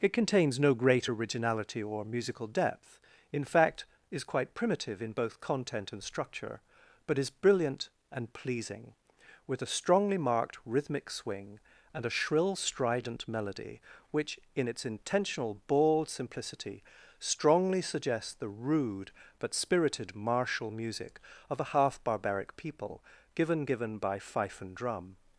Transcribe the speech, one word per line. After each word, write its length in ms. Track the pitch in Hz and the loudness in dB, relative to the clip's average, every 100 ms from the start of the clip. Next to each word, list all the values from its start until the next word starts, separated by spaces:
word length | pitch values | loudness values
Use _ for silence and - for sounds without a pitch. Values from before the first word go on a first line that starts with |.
It 120 | 196 | 2
contains 460 | 240 208 208 151 123 | 2 4 6 4 4
no 140 | 143 | 4
great 380 | 120 127 127 127 | 6 6 6 2
originality 720 | 113 113 123 117 110 104 117 | -4 -2 -2 0 0 -2 -6
or 220 | 104 107 104 | -4 -6 -4
musical 420 | 120 117 - 110 | -4 -4 -6 -4
depth, 500 | 139 156 - - - _ - _ | 0 0 -2 -20 -20 _ -20 _
in 100 | 143 | -6
fact 400 | 139 170 160 - - _ _ | 2 4 4 2 -18 _ _
is 140 | 143 | -8
quite 300 | - 143 - | -2 -2 -2
primitive 480 | - 233 160 - 98 | -4 -2 -2 -4 -6
in 100 | 113 | -6
both 300 | 107 117 - | -2 -4 -4
content 500 | - 139 123 113 98 | -4 -2 -2 -6 -6
and 100 | 104 | -10
structure, 600 | - - - - 110 110 _ _ - _ - | -8 -6 -6 -8 -10 -12 _ _ -20 _ -2
but 120 | 139 | 0
is 120 | 135 | 0
brilliant 600 | _ 190 196 151 131 - _ _ | _ 6 6 2 -2 -8 _ _
and 220 | 135 117 | -8 -8
pleasing, 640 | - 135 120 107 104 117 _ _ _ - - - | -6 -4 -4 -4 -10 -14 _ _ _ -20 -20 -6
with 160 | 131 | -4
a 120 | 127 | -2
strongly 440 | - - 185 208 196 | -2 6 6 6 2
marked, 400 | 135 117 - - - | 2 2 0 -6 0
rhythmic 440 | 127 147 143 - | 0 0 -6 -6
swing 500 | - - 98 98 104 _ - _ | -8 -6 -8 -10 -18 _ -20 _
and 120 | - 117 | -6 -4
a 40 | |
shrill, 460 | - - 151 190 190 | -2 2 2 2 0
strident 720 | - - 123 123 120 117 - | -4 0 0 0 -2 -8 -4
melody 540 | 113 101 98 110 110 - - _ | -4 -4 -6 -10 -14 -20 -20 _
which, 300 | 151 147 - _ - | -2 -2 -10 _ -2
in 140 | 123 | -2
its 160 | - 127 | -2 -6
intentional, 760 | 107 - 202 196 - 117 101 - | -6 0 0 0 -2 -4 -6 2
bald 400 | 143 156 156 151 | 4 6 4 0
simplicity, 760 | - 123 - - - 104 104 - - - _ | -6 -8 -8 -10 -10 -12 -12 -16 -20 -20 _
strongly 640 | - - 151 170 185 185 | -4 4 6 6 4 0
suggests 500 | 170 151 139 113 - | -2 -4 -2 -2 -4
the 160 | - 113 | -10 -10
rude 640 | 104 127 156 123 98 98 - - _ | -6 0 2 2 -4 -8 -16 -20 _
but 160 | 120 | -4
spirited 640 | - - 180 151 - 104 104 | -4 2 4 4 0 -8 -4
martial 560 | 110 120 123 - 113 | 0 2 2 -2 -4
music 480 | 110 113 104 - - - - - | -6 -6 -6 -10 -14 -20 -20 -8
of 100 | 135 | -4
a 120 | 147 | 0
half 300 | 147 139 - - | 4 4 2 -2
barbaric 500 | 107 104 98 92 - | 0 0 -2 -4 -10
people, 460 | 160 - 104 - - - _ - | -12 -8 -10 -10 -18 -20 _ -2
given 300 | 165 160 135 | 0 0 0
given 320 | 120 113 107 | -2 -2 -2
by 200 | 101 98 | -2 -2
fife 440 | - 120 101 - | -2 -2 -2 -4
and 140 | 95 92 | -14 -6
drum. 420 | 123 104 92 95 _ | -4 -4 -8 -18 _